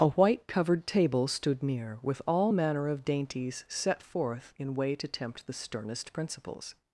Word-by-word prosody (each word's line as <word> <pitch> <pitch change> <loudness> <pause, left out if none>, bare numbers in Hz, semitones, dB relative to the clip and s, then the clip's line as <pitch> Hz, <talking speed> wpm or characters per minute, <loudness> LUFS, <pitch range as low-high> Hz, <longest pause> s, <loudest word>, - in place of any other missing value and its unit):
A 155 - +9
white 190 - +5
covered 175 -2 +2
table 150 -10 +4
stood 140 0 0
near, 115 -6 -3
with 135 -1 -2
all 190 +7 +4
manner 155 -7 +2
of 145 -2 -2
dainties 135 -3 -2
set - - 0
forth 120 +4 -4
in 135 -1 -5
way 135 +1 +1
to 145 +2 -5
tempt 120 -4 -7
the 130 - -6
sternest 115 -1 -6
principles. 160 0 -7
140 Hz, 175 wpm, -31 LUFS, 130-160 Hz, -, A